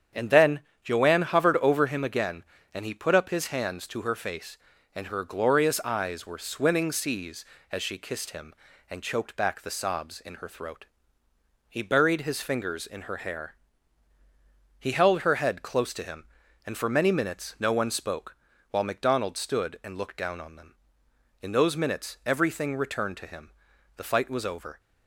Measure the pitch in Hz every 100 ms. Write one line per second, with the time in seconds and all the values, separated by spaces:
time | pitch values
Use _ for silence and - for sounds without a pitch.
0 | _ 113 117 147 156 143 _ _ - 120
1 | 135 170 170 170 170 156 135 147 139 143
2 | 135 123 101 85 - _ _ 98 110 107
3 | 156 180 185 175 - 135 104 90 - 117
4 | 113 113 107 85 - - _ _ _ 98
5 | 98 101 92 95 117 147 151 151 - 113
6 | 92 85 - 85 - - 143 170 165 -
7 | 147 110 85 - - - _ 95 - 95
8 | - 123 - 82 78 - - - _ 90
9 | - 120 107 - 101 - 85 - 98 85
10 | 80 - 92 87 87 - 82 80 - _
11 | _ _ _ _ _ _ _ 120 101 135
12 | 156 165 147 139 - 131 95 82 - 98
13 | 95 95 98 82 78 _ _ _ _ _
14 | _ _ _ _ _ _ _ _ 131 127
15 | 185 180 165 143 135 95 - 131 120 -
16 | 82 78 - _ _ _ - 90 117 131
17 | 190 180 101 87 - - 107 113 117 -
18 | - 85 - _ _ _ _ 101 101 98
19 | 131 135 101 - - 123 85 - 104 95
20 | 98 - 90 87 80 80 78 _ _ _
21 | _ _ _ _ 95 113 165 151 151 95
22 | - - - 135 165 - 147 135 135 -
23 | 101 90 - 82 76 _ _ _ _ -
24 | - 113 123 127 104 85 - - _ _